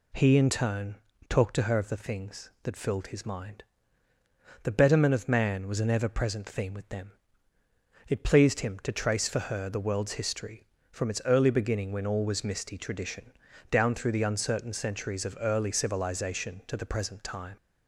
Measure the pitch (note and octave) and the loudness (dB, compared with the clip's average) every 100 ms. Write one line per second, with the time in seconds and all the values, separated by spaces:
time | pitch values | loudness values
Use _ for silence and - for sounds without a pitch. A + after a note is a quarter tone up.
0 | _ - C#3 C#3 C3+ - A#2+ G2+ G2+ G2+ | _ 4 6 8 6 2 -2 -2 -6 -10
1 | _ _ - - A2+ - G#2+ A2+ G2+ G#2 | _ _ 0 4 4 2 2 0 0 -6
2 | - G2+ G2 - - _ - - - G2 | -6 -8 -8 -12 -18 _ -8 -4 -2 -4
3 | - G#2+ - F#2 G2 G#2 - _ _ _ | -4 -10 -8 -8 -10 -14 -20 _ _ _
4 | _ _ _ _ - - - G#2+ C#3 D#3 | _ _ _ _ -20 -6 -4 4 6 8
5 | D3 C3 - A#2+ G#2+ G2 F#2+ G#2 A2 A2+ | 6 2 2 2 2 0 -4 -2 2 2
6 | A2+ - A#2 G#2 G2 - F#2+ G2+ - G2+ | 0 -2 -2 -4 -8 -6 -6 -8 -10 -12
7 | G2 _ _ _ _ _ _ _ _ _ | -12 _ _ _ _ _ _ _ _ _
8 | - C#3+ - D3+ C#3+ - A2+ F#2+ - - | -4 -4 6 6 6 4 -6 -6 -6 -2
9 | A#2+ A2 - C3 - G#2 F#2+ G#2 G2+ G2+ | -2 -2 -2 -4 -4 -6 -4 -4 -2 -2
10 | G#2 - - - G#2+ A2 _ _ _ - | -2 -6 -6 -6 -10 -16 _ _ _ -4
11 | A#2 G2+ C3 B2+ C3+ B2 A2 G#2+ G2 G2+ | -4 -2 2 6 6 4 0 -2 -2 -4
12 | G2+ G#2 G#2+ G2+ G#2+ G2 - G2 - G2 | 0 0 0 -2 -4 -6 -8 -10 -8 -6
13 | F#2 - - _ _ - - A#2 A#2 A#2 | -6 -10 -16 _ _ -20 0 2 4 2
14 | A#2+ A2 G#2+ G#2+ - A2 A#2 G#2 A2 G2+ | 0 2 0 0 -2 -2 -4 -6 -6 -6
15 | - G2 G2 - A2+ A2 G#2+ - G#2+ G2 | -6 -6 -6 -4 0 0 0 -2 -2 -2
16 | F#2 F#2 F#2+ F#2+ A#2 F#2+ - G#2+ G2 A2+ | -2 -2 -4 -4 -8 -10 -10 -8 -4 -4
17 | G2+ G2+ - G2 F2+ G2 _ _ | -4 -8 -10 -10 -12 -16 _ _